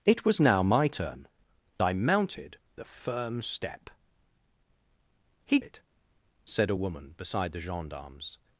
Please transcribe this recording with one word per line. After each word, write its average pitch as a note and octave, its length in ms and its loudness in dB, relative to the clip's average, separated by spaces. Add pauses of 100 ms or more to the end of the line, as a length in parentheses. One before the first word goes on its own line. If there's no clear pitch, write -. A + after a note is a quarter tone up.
It A3+ 200 4
was G#3 140 4
now A2 240 6
my A#2+ 240 4
turn, C#2 400 -6 (540)
I F#2 100 2
mounted C3 680 -2 (200)
a F#2 60 -12
firm A#2+ 560 -6
step." - 480 -8 (1600)
He C#4+ 140 4
it!" - 220 -6 (640)
said G#2 260 0
a G2+ 40 2
woman E2 460 -4
beside F#2 340 -4
the E2+ 80 -8
gendarmes. D2 760 -10 (220)